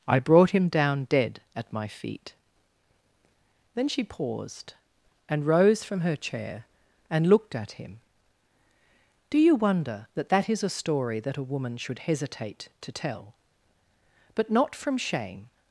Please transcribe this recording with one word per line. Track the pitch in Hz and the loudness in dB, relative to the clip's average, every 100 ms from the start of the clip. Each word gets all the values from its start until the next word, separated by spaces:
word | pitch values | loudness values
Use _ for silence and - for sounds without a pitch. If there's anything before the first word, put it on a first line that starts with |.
| - | 2
I | 131 | 0
brought | 123 165 185 | 6 6 8
him | 196 180 | 4 2
down | 160 143 139 | 2 0 0
dead | 131 143 113 - _ 113 | 0 2 0 -6 _ -12
at | 113 | -8
my | 110 107 | -6 -8
feet." | - - 107 - _ _ _ _ _ _ _ _ _ _ _ _ _ _ | -8 -10 -10 -14 _ _ _ _ _ _ _ _ _ _ _ _ _ _
Then | 233 285 | -4 -2
she | - | -2
paused, | 220 - 131 110 104 - - - _ _ _ _ - | -6 -4 -4 -4 -10 -14 -18 -20 _ _ _ _ -4
and | 151 147 | -2 4
rose | 165 202 214 | 6 6 4
from | - 196 | -2 -2
her | 175 190 | -2 -2
chair, | - 117 107 107 - _ _ _ _ | -6 -8 -8 -12 -16 _ _ _ _
and | 160 165 | 0 6
looked | 208 - | 4 4
at | 120 104 | -8 -8
him. | - - 107 _ _ _ _ _ _ _ _ _ _ _ _ _ | -12 -16 -16 _ _ _ _ _ _ _ _ _ _ _ _ _
"Do | 294 | 4
you | 320 269 | 6 6
wonder | 208 185 127 104 110 | 4 2 -2 -8 -8
that | - 143 | -8 2
that | 190 196 | 2 2
is | 220 | -2
a | 202 | -2
story | - - 147 120 110 | -4 -2 -2 0 -4
that | 123 135 | -4 -6
a | |
woman | 131 139 127 120 | -6 -4 -4 -8
should | - 123 | -8 -8
hesitate | - 151 143 - 110 - - _ | -2 -2 -2 -8 -10 -10 -20 _
to | - | -14
tell? | - 156 107 101 _ _ _ _ _ _ _ _ _ _ | -8 -8 -8 -14 _ _ _ _ _ _ _ _ _ _
But | - 220 | -4 2
not | 220 294 | 2 2
from | - 294 262 | -2 -4 -4
shame. | - 143 98 95 113 _ _ | -2 -4 -6 -12 -18 _ _